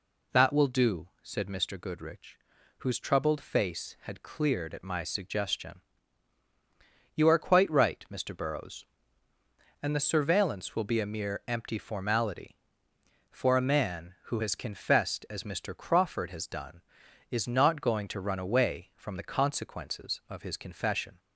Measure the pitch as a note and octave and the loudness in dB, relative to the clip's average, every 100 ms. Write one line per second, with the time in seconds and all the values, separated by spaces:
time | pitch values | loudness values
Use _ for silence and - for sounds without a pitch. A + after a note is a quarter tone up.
0 | _ _ _ B2+ C3 C#3+ C#3+ C3 A#2+ F2 | _ _ _ 4 4 4 2 4 2 2
1 | E2 _ - - G2 F#2+ - F#2 F#2+ F2 | -8 _ -8 -6 -4 -4 -6 -6 -8 -6
2 | D#2+ G2+ - - _ _ _ _ C3 A#2+ | -8 -10 -18 -20 _ _ _ _ -4 -4
3 | - C#3 C#3+ D3+ - B2+ F#2+ E2+ - - | 2 2 4 0 0 0 0 -4 -12 -12
4 | - G2+ - - D3 G#2 D#2+ - F#2 F2+ | -12 -12 -14 -2 0 0 -2 -8 -6 -4
5 | E2 - F2+ G#2+ G2+ - D#2+ E2+ _ _ | -4 -6 -4 -2 -2 -4 -6 -14 _ _
6 | _ _ _ _ _ _ _ _ _ _ | _ _ _ _ _ _ _ _ _ _
7 | _ - D#3 D#3+ - F#3 F#3+ D3+ G#2+ - | _ 2 4 4 6 4 6 4 4 2
8 | - G2 - F2+ E2 D#2 - - - _ | -12 -10 -8 -4 -4 -4 -8 -16 -20 _
9 | _ _ _ _ _ _ _ _ D3 D3 | _ _ _ _ _ _ _ _ -2 0
10 | - D#3+ C#3+ F#3 F3+ G2 - - G#2 A#2 | 2 2 4 4 2 -2 -4 -4 0 0
11 | G#2 G#2+ G2+ G2+ - A#2 - G#2+ - G2+ | 0 -2 -4 -4 -4 -6 -4 -6 -4 -4
12 | G2 A2+ A2+ - - _ _ _ _ _ | 0 2 0 -4 -12 _ _ _ _ _
13 | _ _ _ - C3 B2+ B2+ D3 G#2 E2+ | _ _ _ 0 4 4 4 2 2 -4
14 | F2 - - A2+ A2 - A#2+ G2+ - C3+ | -10 -18 -4 -2 -2 -4 -6 -8 2 2
15 | F#2+ - - G2+ G2+ F#2+ - F#2+ - E3+ | 2 -6 -8 -8 -6 -6 -8 -10 2 2
16 | F3+ - F2 E2 - D#2 C#2 F2 _ _ | 2 -2 -6 -6 -8 -8 -8 -14 _ _
17 | - - _ A#2+ B2 B2 C#3+ D#3 B2 G#2+ | -20 -20 _ -4 0 4 4 4 0 0
18 | G2+ G#2 G2 F#2+ F#2 B2 A2 D2+ - _ | -2 -4 -2 -2 2 2 2 -2 -12 _
19 | - F#2 - - C#3+ - - - C#2+ - | -8 -8 -4 0 0 0 -8 -10 -10 -12
20 | - - _ F#2+ F#2+ - F#2+ - A2+ G2+ | -10 -12 _ -10 -8 -8 -10 -4 -2 -2
21 | - F#2+ _ | -6 -16 _